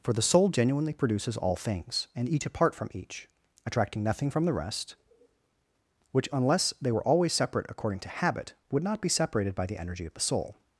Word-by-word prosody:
For 120 - +1
the 115 - -1
soul 175 - +7
genuinely 145 +1 +2
produces 115 -5 -1
all 90 -1 0
things, 100 +2 -3
and 120 0 -2
each 150 0 0
apart - - +2
from - - -8
each, - - -11 0.4
attracting 110 - -1
nothing 110 +7 -1
from 155 +4 0
the 175 - +2
rest, - - -4 1.2
which, 130 0 +1
unless 140 +6 +3
they 125 -4 0
were 110 -3 +1
always 165 +4 +4
separate - - +1
according 100 -4 -5
to - - -11
habit, - - -2 0.2
would 140 +5 0
not 210 +2 -2
be 180 - -1
separated 115 - +1
by 90 -1 -3
the 105 +1 -7
energy 90 +1 -8
of 80 - -14
the - - -17
soul. - - 0
125 Hz, 200 wpm, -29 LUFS, 105-155 Hz, 1.2 s, soul